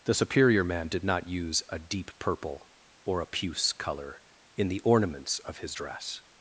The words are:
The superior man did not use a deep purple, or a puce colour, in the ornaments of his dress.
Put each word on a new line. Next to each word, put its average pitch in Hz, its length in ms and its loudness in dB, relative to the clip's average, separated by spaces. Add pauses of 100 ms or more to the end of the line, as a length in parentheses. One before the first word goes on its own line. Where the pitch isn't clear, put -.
The 113 100 2
superior 117 480 6
man 85 240 -2
did 85 160 -2
not 90 240 0
use 87 420 -2
a 82 80 -6
deep 82 400 -8
purple, - 540 -4 (340)
or 92 160 0
a 80 60 -4
puce - 480 -4
colour, 71 480 -8 (340)
in 98 140 0
the 95 100 -4
ornaments 101 600 2
of - 180 -12
his - 180 -10
dress. - 480 -10 (200)